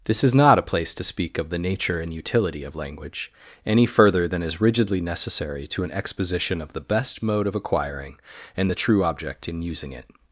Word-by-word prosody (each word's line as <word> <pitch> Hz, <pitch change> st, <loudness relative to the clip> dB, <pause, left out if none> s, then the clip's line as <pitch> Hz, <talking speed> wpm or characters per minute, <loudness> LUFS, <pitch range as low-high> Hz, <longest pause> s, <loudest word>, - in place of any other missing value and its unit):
This 110 Hz, +2 st, +6 dB
is 130 Hz, -2 st, +6 dB
not 140 Hz, +1 st, +8 dB
a -, -, +1 dB
place 80 Hz, -, 0 dB
to -, -, -4 dB
speak 90 Hz, -3 st, 0 dB
of 80 Hz, -, -4 dB
the 85 Hz, 0 st, -4 dB
nature 90 Hz, -1 st, -2 dB
and 80 Hz, 0 st, -8 dB
utility 80 Hz, -1 st, -2 dB
of -, -, -13 dB
language, 75 Hz, -1 st, -10 dB, 0.3 s
any 115 Hz, +3 st, +4 dB
further 100 Hz, -6 st, +4 dB
than 90 Hz, 0 st, -4 dB
is 80 Hz, 0 st, -4 dB
rigidly 110 Hz, -4 st, +2 dB
necessary 75 Hz, -4 st, 0 dB
to -, -, -3 dB
an -, -, -5 dB
exposition 90 Hz, -2 st, -2 dB
of 75 Hz, -, -14 dB
the -, -, -9 dB
best 110 Hz, +5 st, 0 dB
mode 105 Hz, -2 st, -1 dB
of 100 Hz, -, -4 dB
acquiring 70 Hz, -1 st, -4 dB, 0.4 s
and 95 Hz, 0 st, 0 dB
the 90 Hz, -, -2 dB
true 105 Hz, -4 st, +2 dB
object 85 Hz, 0 st, -5 dB
in 85 Hz, 0 st, -7 dB
using 75 Hz, -4 st, -5 dB
it. 65 Hz, 0 st, -15 dB
90 Hz, 210 wpm, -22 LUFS, 80-105 Hz, 0.4 s, not